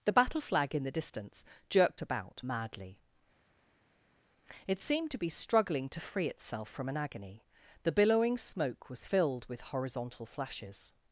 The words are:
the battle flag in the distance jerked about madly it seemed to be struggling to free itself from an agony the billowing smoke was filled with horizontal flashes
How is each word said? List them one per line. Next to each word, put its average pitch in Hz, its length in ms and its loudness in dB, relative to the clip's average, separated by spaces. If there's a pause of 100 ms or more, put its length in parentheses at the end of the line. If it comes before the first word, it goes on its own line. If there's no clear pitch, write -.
the 208 80 4
battle 254 280 4
flag 147 320 0
in 143 100 -2
the 131 80 -2
distance - 540 -4 (240)
jerked - 320 4
about 117 420 -6
madly 113 580 -6 (1700)
it 190 140 0
seemed 311 320 4
to 240 60 -6
be 165 120 -2
struggling 160 600 2
to 156 100 -6
free 175 280 -4
itself - 400 -2
from 131 200 -6
an 139 80 -4
agony 104 480 -8 (400)
the 165 80 2
billowing 226 440 4
smoke - 540 0
was - 160 -2
filled 147 440 0
with 120 120 -8
horizontal 123 680 -6
flashes - 680 -8 (200)